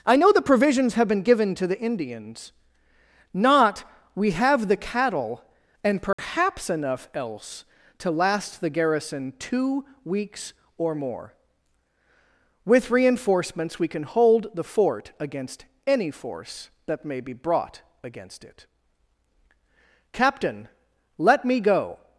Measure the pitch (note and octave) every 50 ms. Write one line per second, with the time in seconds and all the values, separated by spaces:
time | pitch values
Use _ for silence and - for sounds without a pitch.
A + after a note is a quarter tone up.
0 | _ A3 A#3+ C#4 E4+ G4+ G4+ F#4 - - C#4 A3+ C4 D4+ B3+ C4 C4 A#3+ - A3
1 | A#3+ F#3+ G#3+ G3+ F3 A#3+ A#3+ G#3+ A3 G3 F3+ - F#3 F3 F#3+ - A3+ A#3 A#3+ F#3+
2 | D3+ B2 A#2+ A2+ G#2+ G#2+ A2+ - - - _ _ _ _ _ _ _ _ _ _
3 | _ _ _ _ _ _ - F3+ G#3+ C4 C#4+ C#4+ A#3+ G#3 G3 - - - - _
4 | _ _ _ F3+ G#3 G#3+ E3 E3+ A#3+ C4+ C#4+ C4 G#3+ F#3 G3+ F#3+ - - - A#3+
5 | C4 B3+ G3 D3 A#2+ A2 E3 - _ _ _ _ _ _ _ _ - G3+ G3+ F#3
6 | - G3 G3 - - - - E4 F4+ F#4+ - - - - F3 D#3 D3 C3+ C3 B2
7 | - _ - D3+ B2+ A2+ G#2+ G#2 - - - - - _ _ _ _ _ _ _
8 | - F#3 D#3 D#3+ F3+ G3 G3+ G3+ - - - - F3+ D#3+ C#3+ E3 E3 D#3+ D#3 D3+
9 | - - D#3 C#3 C3+ C3 - _ - - B3 B3+ C4 C4+ C4+ C#4 C4+ _ - _
10 | _ D#3+ F#3 G#3 G#3 G3+ - - - - _ _ _ _ _ - E3 E3 D#3 D3+
11 | C#3+ B2+ A2 E2+ F2 G#2+ _ _ _ _ _ _ _ _ _ _ _ _ _ _
12 | _ _ _ _ _ _ _ _ _ _ _ _ _ F3+ A#3+ B3+ B3 - A3+ B3+
13 | B3+ B3+ B3 - - G3+ F#3+ F3+ E3 - - E3+ D#3+ E3 - - F3 D#3 - E3
14 | D3+ - - A3+ A#3+ A3+ A3+ A3+ G#3+ A3 - E3+ D#3 - - A3+ G3+ D#3+ A#2+ G#2
15 | - - _ _ D3+ C#3 C#3 C#3 C3 B2+ - - - _ _ _ _ C4+ C#4 B3+
16 | G3 D3+ C3+ - - B2 F2+ D#2+ G#2 - - - - _ _ _ _ - D#3 -
17 | - D3+ C3+ B2+ A#2+ C3 B2 A2+ - E3 E3+ C#3+ D#2+ - - - _ _ _ _
18 | - B2+ A#2 A2+ F#2+ F#2 - - - - _ - - _ _ _ _ _ _ _
19 | _ _ _ _ _ _ _ _ _ _ _ _ _ _ _ _ _ _ _ _
20 | _ _ - - B3+ C4+ C4+ - A3 D3+ A2 G#2 A2 - _ _ _ _ _ _
21 | _ _ _ - D3+ G#3 C4+ - - B3 B3+ B3+ F#3+ G#3 G3 D#3+ A2+ F2 E2+ _
22 | _ _ _